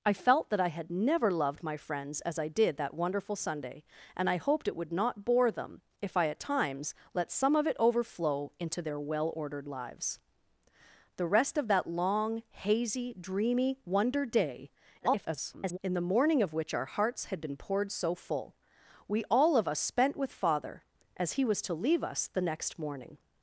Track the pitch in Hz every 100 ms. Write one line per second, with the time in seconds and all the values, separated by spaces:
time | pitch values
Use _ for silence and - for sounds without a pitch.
0 | 208 202 - 285 - 196 180 156 165 175
1 | 226 330 214 170 143 151 160 151 - 143
2 | 139 139 170 165 151 156 214 143 143 156
3 | 175 196 - 202 190 151 131 151 _ -
4 | - - 185 180 - 302 - - 156 165
5 | 233 214 202 240 247 165 131 - _ _
6 | 196 185 160 151 - 285 151 135 151 -
7 | - 185 170 - 269 294 294 - 233 233
8 | 233 - 160 143 147 _ 165 - 156 147
9 | 147 151 160 165 147 147 143 135 120 -
10 | - - _ _ _ _ _ _ - -
11 | _ - 170 202 277 311 226 190 - 170
12 | 180 208 220 226 - - 202 220 233 254
13 | 247 185 190 190 226 247 262 269 - 190
14 | 233 285 262 226 156 123 - _ - _
15 | - 254 - 156 - - 180 180 190 180
16 | 175 202 302 302 180 156 156 131 131 -
17 | 220 - - 170 147 143 - 196 202 -
18 | 165 175 - 147 98 _ _ _ - -
19 | - 214 - 240 320 285 160 151 - -
20 | 269 - 269 - 175 151 - - _ _
21 | _ - 175 - 254 208 - 160 233 330
22 | 139 135 - - 180 156 - - 151 143
23 | - 143 _ _